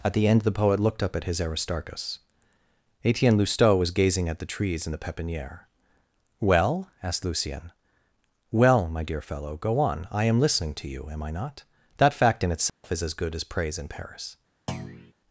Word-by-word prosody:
At 105 - 0
the 105 0 +3
end, 110 +1 +6
the 110 0 +1
poet 100 -1 +2
looked 110 0 0
up 95 - -3
at - - -4
his 90 0 -2
Aristarchus. 80 -2 -4 0.8
Etienne 120 0 +4
Lousteau 105 +1 +5
was 90 -1 +1
gazing 95 -2 +2
at 80 +2 -7
the - - -8
trees 90 -7 -3
in 80 - -5
the 80 - -6
Pepiniere. 80 -5 -9 0.7
"Well?" 145 - +3
asked 90 0 -3
Lucien. 85 0 -3 0.8
"Well, 120 -5 +5
my 80 0 -5
dear 75 -1 -6
fellow, 75 0 -9
go 110 - -1
on! 95 - 0
I 105 +2 0
am 115 +1 +4
listening 90 - +2
to - - -9
you, 65 +3 -11
am 75 0 -8
I 75 - -7
not? 120 - -9 0.3
That 140 +1 +6
fact 120 -7 +3
in 90 - +1
itself 80 - 0
is - - -2
as 80 -2 -3
good 85 -1 -6
as 80 - -3
praise 80 -2 -4
in - - -10
Paris." - - -11
95 Hz, 190 wpm, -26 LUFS, 80-110 Hz, 0.8 s, end